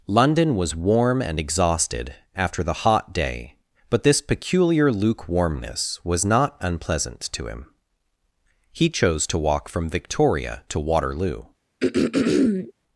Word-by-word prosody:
London 145 +9 +4
was 85 -5 -2
warm 115 +9 +2
and 80 -9 -4
exhausted 80 -6 0 0.2
after - - -2
the - - -4
hot 110 -2 +2
day, 60 -8 -4 0.4
but 120 - +2
this 145 0 +6
peculiar 165 -1 +2
lukewarmness 90 - -2
was 85 +2 0
not 140 +8 +3
unpleasant 80 -9 -4
to - - -5
him. - - -12 1.0
He 165 - +2
chose 80 - +1
to - - -1
walk 75 -2 -1
from 85 -2 -5
Victoria 65 -4 -1
to - - -4
Waterloo. 80 +3 -2
90 Hz, 120 wpm, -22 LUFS, 80-120 Hz, 1.0 s, this